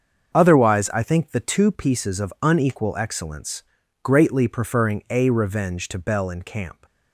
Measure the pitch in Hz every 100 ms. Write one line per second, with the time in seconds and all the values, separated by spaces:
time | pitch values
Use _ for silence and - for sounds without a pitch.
0 | _ _ _ 156 175 147 113 104 101 110
1 | 117 165 - 120 - - 208 - 139 123
2 | 107 92 98 - 151 165 131 - 107 -
3 | 110 - 80 76 - - _ _ _ _
4 | - 135 160 131 120 - 110 123 110 104
5 | _ 120 131 117 101 104 95 87 - 95
6 | 98 104 95 87 - 110 87 - _ _
7 | _